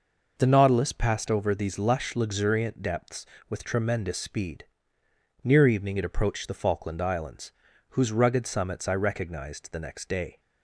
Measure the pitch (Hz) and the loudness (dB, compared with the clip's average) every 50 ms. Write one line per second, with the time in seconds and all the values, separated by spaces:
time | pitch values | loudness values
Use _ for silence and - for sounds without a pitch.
0 | _ _ _ _ _ _ _ - 127 127 135 139 139 135 127 117 139 - - - | _ _ _ _ _ _ _ 0 2 6 6 8 8 8 6 4 2 -2 -2 -2
1 | 127 117 110 104 - - 110 104 98 104 101 101 104 98 - - 101 113 127 127 | 0 0 0 -2 0 -2 -2 0 2 0 0 0 -2 -4 -2 -2 0 0 0 0
2 | - - - 120 113 110 98 101 104 104 110 110 113 113 - - 98 98 85 85 | -2 -6 -2 -2 -2 -2 -2 0 2 2 2 2 0 -4 -6 -6 -6 -4 -4 -4
3 | _ - - - - - - - - _ 110 - - - - 117 113 117 120 117 | _ -12 -16 -16 -16 -18 -20 -20 -10 _ -10 -8 -6 -4 -2 -2 0 0 -2 -2
4 | 101 92 87 - - - - 113 98 85 73 - - _ _ _ _ _ _ _ | -2 -4 -6 -6 -8 -6 -6 -6 -6 -6 -8 -12 -18 _ _ _ _ _ _ _
5 | _ _ _ _ _ _ _ _ - 120 135 151 147 127 113 98 98 101 98 101 | _ _ _ _ _ _ _ _ 2 4 6 8 8 6 4 2 -2 -4 -4 -2
6 | 87 - - - 107 104 - - - - 95 - - 98 85 - - 85 80 82 | -4 0 0 2 2 2 0 -4 -8 -8 -8 -2 0 -2 -2 0 -4 -8 -6 -4
7 | 90 92 92 85 80 69 - - - - _ _ _ _ _ _ _ _ - 131 | -2 -2 -2 -4 -4 -8 -12 -16 -18 -18 _ _ _ _ _ _ _ _ 0 0
8 | 131 110 110 113 120 123 120 127 113 - - 107 92 92 90 - - 98 95 95 | 0 2 2 2 2 2 2 0 -4 -4 -4 -4 -4 -4 -6 -6 -4 -2 -2 0
9 | 98 101 - - 92 85 85 73 67 73 73 - - - - 82 80 67 - - | 0 -2 -2 -4 -8 -8 -8 -10 -10 -12 -14 -14 -16 -12 -12 -10 -10 -10 -12 -14
10 | - _ 98 92 87 - - _ _ _ _ _ | -8 _ -4 -4 -4 -6 -10 _ _ _ _ _